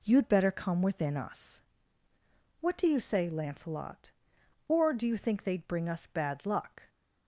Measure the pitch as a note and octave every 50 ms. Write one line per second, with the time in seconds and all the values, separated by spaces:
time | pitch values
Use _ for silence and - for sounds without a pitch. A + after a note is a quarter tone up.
0 | _ G#3 A#3 C#4 A3+ - G#3 G3 F#3 F#3+ - - - G3 F3 F3 F#3 G3 G3 -
1 | D#3+ C#3+ C#3+ C#3+ - - - - - - - - _ _ _ _ _ _ _ _
2 | _ _ _ _ _ _ _ _ _ _ _ _ - F4 F4+ - - E4 D4+ B3+
3 | - - - F#3+ F3 E3+ D#3+ D#3 D#3 C#3+ C#3 - - E3+ D#3 D3 C#2 - - _
4 | - - _ _ _ _ _ _ _ _ _ _ _ - D#4 E4 D#4+ D#4 C#4+ A3
5 | A#3+ A#3 A#3 G3+ - A#3 G#3+ G3 - F#3+ F#3 F3+ - - F3 E3 E3 E3+ E3 E3
6 | - _ _ F3 D3+ C#3+ C#3+ C#3+ - G3+ G#3 F3+ - - _ - - _ _ _
7 | _ _ _ _ _